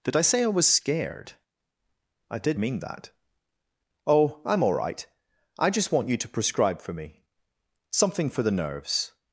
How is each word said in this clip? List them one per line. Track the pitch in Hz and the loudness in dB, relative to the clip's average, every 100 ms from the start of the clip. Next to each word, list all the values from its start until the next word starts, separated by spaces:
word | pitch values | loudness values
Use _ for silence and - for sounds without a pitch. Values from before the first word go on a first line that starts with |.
Did | - | 0
I | 151 | 2
say | 165 247 | 2 2
I | 240 | 2
was | 185 160 | 2 4
scared? | - - 160 82 - - - _ _ _ _ _ _ _ _ _ | 2 0 -2 -2 -8 -16 -20 _ _ _ _ _ _ _ _ _
I | 110 | -4
did | 147 143 | -2 -2
mean | 110 110 | -4 -4
that. | 80 - - _ _ _ _ _ _ _ _ _ - | -8 -12 -18 _ _ _ _ _ _ _ _ _ 2
Oh, | 151 147 - | 4 4 0
I'm | - 202 | -2 2
all | 113 | 2
right; | 71 71 - - _ _ _ _ - | 2 -2 -8 -14 _ _ _ _ -2
I | 185 | 0
just | 202 - | 0 0
want | 147 120 | 0 0
you | 117 | -4
to | - | -2
prescribe | - - - 104 87 | -4 -2 2 0 0
for | - | -8
me, | 82 76 - _ _ _ _ _ _ _ | -10 -12 -16 _ _ _ _ _ _ _
something | - 196 - 151 | 0 0 0 -2
for | - | 0
the | 110 | 0
nerves. | 95 76 71 - - - _ _ | 0 -2 -6 -4 -6 -6 _ _